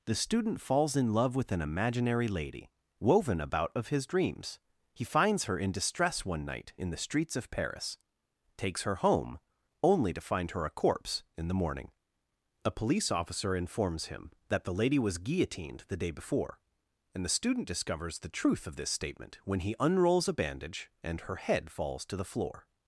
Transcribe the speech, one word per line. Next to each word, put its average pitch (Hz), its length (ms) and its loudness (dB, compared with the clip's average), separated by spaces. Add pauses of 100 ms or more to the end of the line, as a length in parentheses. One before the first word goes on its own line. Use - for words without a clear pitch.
The 110 100 2
student 220 440 0
falls 139 360 2
in 123 180 4
love 123 220 4
with 131 160 2
an 90 100 2
imaginary 120 640 2
lady, 78 440 -4 (280)
woven 127 400 6
about 78 360 0
of 120 140 -2
his 139 180 0
dreams. - 520 -2 (360)
He - 80 -6
finds 185 400 2
her 92 160 -2
in 98 120 2
distress 165 540 -2
one 80 180 -2
night 67 340 -8
in 92 100 -2
the 82 80 -2
streets - 400 -2
of 123 140 -4
Paris, - 480 -6 (580)
takes - 280 -4
her 98 200 0
home, 69 360 2 (440)
only 147 300 6
to 82 80 -6
find 90 300 -2
her 82 120 -2
a 76 60 -2
corpse - 540 0 (120)
in 82 120 -4
the 90 60 0
morning. 78 380 0 (720)
A - 80 2
police 147 400 0
officer 90 420 0
informs 90 520 0
him - 260 -12 (160)
that 98 160 0
the 95 100 -4
lady 131 240 2
was 101 200 2
guillotined 95 680 -4
the 95 100 -4
day 85 140 -2
before, 98 500 -4 (520)
and 95 80 -4
the 87 140 -2
student 247 320 -2
discovers 82 520 -4
the - 140 -10
truth - 320 0
of 71 120 -8
this 71 120 -6
statement - 540 -8
when 98 160 0
he 101 200 -2
unrolls 175 500 4
a 175 40 -2
bandage 73 600 -4 (100)
and 82 200 -4
her 92 140 -6
head 80 340 -2
falls 69 340 -4
to 98 120 -6
the 92 80 -4
floor. - 440 -6 (180)